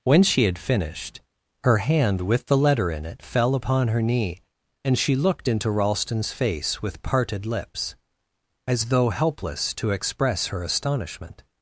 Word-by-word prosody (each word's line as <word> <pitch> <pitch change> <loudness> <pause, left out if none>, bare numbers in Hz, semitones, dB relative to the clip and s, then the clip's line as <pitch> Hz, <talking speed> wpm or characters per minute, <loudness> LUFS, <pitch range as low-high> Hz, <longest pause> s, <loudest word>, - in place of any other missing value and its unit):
When 150 +9 +7
she 135 -10 +4
had 90 -4 +1
finished, 85 - -3 0.4
her 120 -3 +5
hand 110 - +1
with 115 +7 0
the 140 - +3
letter 140 -11 +3
in 80 -1 -6
it 85 - -11
fell 125 +2 +1
upon 130 -1 +1
her 115 +1 +1
knee 110 -6 -1 0.4
and 130 -2 +2
she 140 - +2
looked 150 -2 0
into 110 -2 0
Ralston's 105 +2 0
face 100 - -1
with - - -6
parted 110 -6 -1
lips, 115 +1 -4 0.7
as 125 -3 +1
though 125 -1 +3
helpless 155 +4 -2
to 110 - -2
express 100 -2 0
her 90 - -6
astonishment. 100 - -3
115 Hz, 160 wpm, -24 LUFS, 100-130 Hz, 0.7 s, When